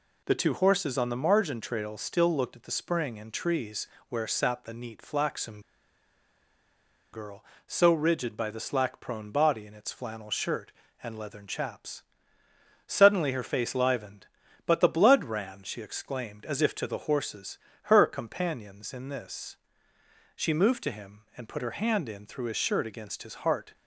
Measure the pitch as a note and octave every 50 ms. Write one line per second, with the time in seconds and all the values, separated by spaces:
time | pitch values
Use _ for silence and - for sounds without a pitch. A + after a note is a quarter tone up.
0 | _ _ _ _ _ - C3+ - - D#3+ B2 - F#3 F#3+ G3 - - C#3+ B2 C3+
1 | B2 B2 A#2+ B2+ C#3 E3 G3+ G#3+ G3 D#3+ C3 A2+ - - A#2+ A2 G#2 G#2+ G#2+ G2+
2 | - - - F3 E3+ F3 E3 C#3+ B2+ A#2+ - A2+ _ - - - - - F3 E3+
3 | D#3+ C3 A2+ G#2 G#2+ A2 - - - E3+ E3+ D#3 A#2 G#2 G#2+ - - _ - -
4 | _ _ A#2+ A#2 A2 A2 - - C#3+ B2 B2 - _ - A2+ A#2 B2 A#2 A2 -
5 | - - - C#3+ D3 D3 - - - - G#2+ G#2 - _ _ _ _ _ _ _
6 | _ _ _ _ _ _ _ _ _ _ _ _ _ _ _ _ _ _ _ _
7 | _ _ - A2+ G#2+ G#2 G2+ G2+ _ - - - _ _ - - F3 F3 E3+ D#3
8 | D3 E3 E3+ C#3 B2+ A#2 G#2+ G#2+ A2+ G#2+ G#2 A2 - - - C3 C3 A#2+ - _
9 | - - A#2 A2 G#2+ G#2 G#2+ C#3+ D#3 D#3 C3 A2+ G#2 G#2 G#2+ G#2+ _ - - -
10 | C3 A2+ A2+ A2 G#2+ G#2+ - - - E3+ D#3+ A#2 G2+ - _ _ _ _ _ _
11 | - A#2+ A2+ A2 G#2+ G#2 - G#2 G2+ G2 - - C#3+ A#2+ G#2 - - - - -
12 | _ _ _ _ _ _ _ _ _ _ _ _ _ _ _ _ _ - - -
13 | G3 G3+ G#3 F#3 D#3 C#3 C3 C3 A#2+ - - C3 A#2+ - - B2+ B2 C3 B2+ A#2
14 | G#2+ G2+ G2+ G2+ - _ _ _ _ _ - _ _ - E3 - - D#3 - E3
15 | F#3 B3 C#4 A#3+ E3 A#2 A2 G#2+ G2 F#2 F#2+ G2 F#2+ - - B2 G#2+ - - -
16 | - - C#3 C3 B2 G#2 G#2 G#2+ - D3+ D3 B2+ D#3 C3 - - C3 A2+ A#2 G2+
17 | - - D3 D3 - - - G2+ G2 - - _ _ - _ _ _ - A3 G#3+
18 | E3+ - - - A#2+ A2 - - F3+ F3 D#3 B2 G#2 G#2 G2 G2+ G#2+ - - B2
19 | B2+ C#3 C#3+ A#2+ F#2+ - - - - - - _ _ _ _ _ _ _ _ _
20 | _ _ _ _ _ _ _ - - - D3+ D#3 F#3 A#3 B3+ - - D3 G#2+ G#2
21 | G2+ G2 G#2 G#2 _ _ _ - A2+ - - D3 B2+ A#2 - - G3+ A#3 A3+ G3+
22 | D3 A#2+ G#2 G2+ G#2 - - - B2 A#2 G#2+ - - - G#3+ F3 A#2+ A2+ G2 A2+
23 | G#2+ G2+ - - - A2+ - - - E3 D3 A2+ - - - _ _